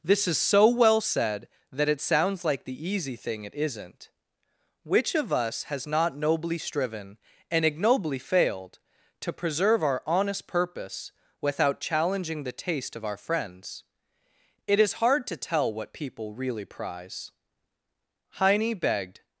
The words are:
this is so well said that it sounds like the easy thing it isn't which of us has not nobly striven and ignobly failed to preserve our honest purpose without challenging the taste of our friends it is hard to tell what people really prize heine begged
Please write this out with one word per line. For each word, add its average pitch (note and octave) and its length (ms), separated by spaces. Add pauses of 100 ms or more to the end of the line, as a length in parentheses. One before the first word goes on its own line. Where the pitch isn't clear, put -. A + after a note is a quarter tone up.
this G3 240
is E3 120
so G#3 280
well A#3 320
said A2 480 (240)
that C#3+ 180
it D3 120
sounds F3 420
like C#3+ 220
the C3+ 220
easy E3 280
thing A2 280
it G#2 100
isn't A#2 560 (760)
which F#3+ 300
of C4 180
us A#2+ 320
has C#3 220
not D3+ 320
nobly D#3+ 400
striven A2 640 (320)
and E3 120
ignobly D#3+ 540
failed A2+ 600 (400)
to D#3+ 140
preserve F3 500
our C3+ 240
honest F#3+ 400
purpose F3 640 (280)
without C#3+ 400
challenging D#3+ 640
the C3 80
taste D3+ 440
of G#2+ 100
our G#2 120
friends G2 680 (840)
it G3+ 120
is G#3 140
hard B3+ 340
to D#3+ 100
tell C#3 340
what G#2+ 220
people A2+ 400
really A#2 320
prize F#2 680 (1000)
heine G#3 440
begged G#2+ 480 (180)